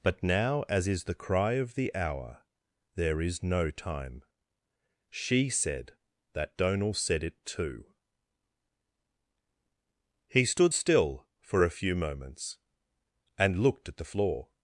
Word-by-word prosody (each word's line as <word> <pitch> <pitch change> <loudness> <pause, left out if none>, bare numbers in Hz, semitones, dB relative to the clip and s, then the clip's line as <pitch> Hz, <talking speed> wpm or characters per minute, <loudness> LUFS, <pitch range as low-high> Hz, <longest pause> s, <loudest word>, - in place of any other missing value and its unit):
But 95 +1 0
now 110 +11 +2
as 95 -2 +1
is 95 -3 -1
the 85 - -7
cry 100 +3 +1
of 125 -2 -2
the 130 - -2
hour 70 -9 -5 0.6
there 80 -2 0
is 85 +1 -3
no 90 -4 0
time. 65 -6 -9 0.9
She 130 +2 +2
said 85 - 0 0.4
that - - -5
Donal 100 +3 +1
said - - +1
it - - -8
too." - - -6 2.4
He 130 -1 +5
stood 175 +6 +5
still 75 - +3
for 90 -2 +3
a 85 - -2
few 95 -2 -1
moments 70 -6 -6 0.8
and 95 -1 +3
looked 130 +3 +2
at - - -14
the - - -11
floor. - - -1
90 Hz, 130 wpm, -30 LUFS, 80-110 Hz, 2.4 s, He